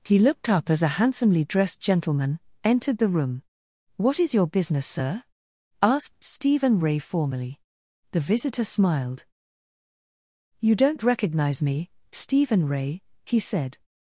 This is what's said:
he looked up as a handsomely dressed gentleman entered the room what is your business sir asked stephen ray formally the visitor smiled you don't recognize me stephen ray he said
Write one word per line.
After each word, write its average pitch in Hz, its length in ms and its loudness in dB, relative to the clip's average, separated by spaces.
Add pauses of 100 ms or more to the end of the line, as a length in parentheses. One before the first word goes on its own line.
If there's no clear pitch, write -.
he 202 140 4
looked 240 320 2
up 180 200 2
as 160 120 2
a 147 180 0
handsomely 208 460 2
dressed 190 340 0
gentleman 151 600 0 (240)
entered 240 340 0
the 214 120 0
room 135 340 -2 (540)
what 254 220 0
is 349 140 0
your 190 140 2
business 160 400 -2
sir 147 360 -4 (560)
asked 254 440 0
stephen 269 560 0
ray 156 180 0
formally 135 640 -4 (520)
the 151 140 -2
visitor 233 380 -2
smiled 143 600 -2 (1300)
you 220 140 2
don't 277 300 2
recognize 156 580 0
me 143 300 -2 (180)
stephen 254 560 0
ray 139 380 -4 (200)
he 240 140 0
said 139 400 -4 (220)